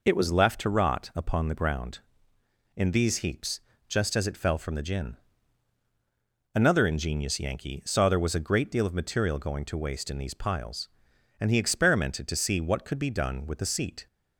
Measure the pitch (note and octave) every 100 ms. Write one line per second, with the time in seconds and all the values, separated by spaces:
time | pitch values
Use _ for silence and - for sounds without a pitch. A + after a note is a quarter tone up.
0 | - - E2+ F2 G2 - G#2+ G#2 F2 B1
1 | - E2 - E2+ D#2 D#2 D#2+ C#2+ A#1+ -
2 | _ _ _ _ _ _ _ - F#2+ A2+
3 | A#2 - E2 C#2 - - _ _ _ G#2+
4 | G#2 A2+ G2+ - F#2+ D#2+ - D2+ D2+ G2
5 | C2 A#1 _ _ _ _ _ _ _ _
6 | _ _ _ _ _ - C3 F3 G2 D#2
7 | D#2+ D2+ C#2 - C#2 C2+ C2+ C2+ - -
8 | G2 F2+ E2+ E2+ D2+ G#2 D3 B2 G2+ F2
9 | E2 B2 G2+ D2 D2 C#2+ C#2+ D#2+ D2+ C2+
10 | - C#2 C2+ - G#2 F2 A1+ A#1+ - _
11 | _ _ _ _ G#2+ A#2 G#2 - F3 C3+
12 | C2+ - - E2+ - F#2+ D#2+ G2 - C#3
13 | C#3+ G2 C2 C2 C#2+ D#2 - - G#2 -
14 | - _ _